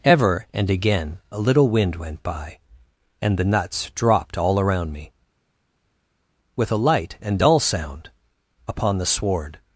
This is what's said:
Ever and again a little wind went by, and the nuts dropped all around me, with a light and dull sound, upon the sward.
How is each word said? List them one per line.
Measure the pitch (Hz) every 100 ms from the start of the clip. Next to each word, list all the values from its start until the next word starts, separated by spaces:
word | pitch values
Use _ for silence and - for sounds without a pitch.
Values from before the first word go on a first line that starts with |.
Ever | 165 170 107 87 -
and | 104 98
again | 95 107 98 78 82 _
a | 104
little | 107 135 135
wind | 110 98
went | 82 80 78
by, | - 78 76 - _ - _ _ _ _
and | 107 92
the |
nuts | 95 104 87 - -
dropped | - 117 107 -
all | - 87 98
around | 98 92 82
me, | 73 76 _ _ _ _ _ _ _ _ _ _ _ _ _ _ -
with | 113
a | 107
light | 127 147 82 -
and | 107 98
dull | 117 160
sound, | - 92 73 71 - _ _ _ _ _ -
upon | - 107 98
the | 90
sward. | - 101 90 73 69 _